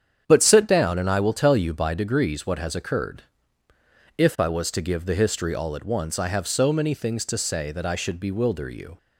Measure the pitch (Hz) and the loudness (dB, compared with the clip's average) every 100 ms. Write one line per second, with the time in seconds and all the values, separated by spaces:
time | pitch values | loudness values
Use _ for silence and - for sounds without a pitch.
0 | _ _ - 151 - 214 214 180 95 90 | _ _ 6 6 8 6 6 2 2 0
1 | 92 98 101 110 147 127 82 78 80 85 | 0 2 0 2 4 4 2 -2 -2 -2
2 | 104 135 104 76 - 87 85 87 - 120 | -2 0 0 -2 -4 -4 -4 -6 -4 -4
3 | 55 - _ _ _ _ _ _ _ _ | -4 -12 _ _ _ _ _ _ _ _
4 | _ - 160 - 85 82 82 - 82 85 | _ 2 2 2 0 0 -2 -4 -2 -4
5 | 90 90 107 - 85 67 80 73 - 113 | -2 0 0 0 -4 -4 -6 -6 -4 -4
6 | 80 87 90 101 90 - 135 156 156 143 | -4 -4 -2 -4 -4 0 2 2 -2 -2
7 | 117 113 - 110 - 85 73 80 87 87 | -4 -4 -6 -6 -4 -4 -4 -6 -4 -4
8 | - 87 98 98 120 82 67 58 50 87 | -4 -4 -4 -2 -2 -2 -8 -10 -14 -18
9 | _ | _